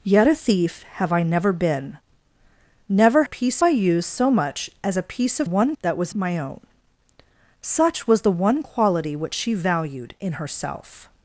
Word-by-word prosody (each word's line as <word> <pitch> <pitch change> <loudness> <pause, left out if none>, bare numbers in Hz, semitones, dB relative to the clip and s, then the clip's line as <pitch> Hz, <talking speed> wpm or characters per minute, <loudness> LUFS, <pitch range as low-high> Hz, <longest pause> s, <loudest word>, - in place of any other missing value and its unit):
"Yet 205 +1 +5
a 315 - +5
thief 190 - -1
have 185 -2 -2
I 170 0 +2
never 175 +4 +1
been. 155 -6 -3 0.9
Never 230 +10 +6
piece 255 0 -3
I 345 - +7
used 175 - +1
so 255 +1 +1
much 145 - 0
as 195 -1 -2
a 185 - 0
piece 250 - -3
of 300 - -1
one 215 - +1
that 170 -2 -1
was 175 +1 -4
my 180 -4 -2
own." 135 -4 -8 1.0
Such 330 -3 0
was 225 -2 +4
the 215 - +4
one 205 - +1
quality 180 - 0
which 160 +1 -6
she 230 -2 -2
valued 160 - -3
in 190 -5 -5
herself. 145 0 -9
190 Hz, 170 wpm, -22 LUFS, 170-230 Hz, 1.0 s, I